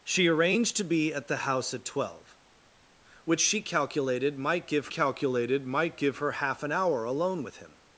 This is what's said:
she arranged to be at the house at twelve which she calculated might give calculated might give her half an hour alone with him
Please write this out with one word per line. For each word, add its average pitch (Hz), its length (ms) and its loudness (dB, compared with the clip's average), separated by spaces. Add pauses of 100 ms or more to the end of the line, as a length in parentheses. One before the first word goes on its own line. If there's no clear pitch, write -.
she 185 240 2
arranged 175 500 2
to 208 60 0
be 156 300 2
at 143 140 -6
the 143 100 -2
house 131 360 -2
at 123 120 -10
twelve 95 520 -6 (880)
which 160 160 0
she 220 200 2
calculated 139 760 0
might 156 300 0
give 147 200 0
calculated 131 800 0
might 151 320 0
give 139 200 0
her 143 160 -2
half 135 300 -2
an 147 80 -4
hour 165 320 2
alone 156 400 -2
with 107 160 -10
him 78 220 -20 (180)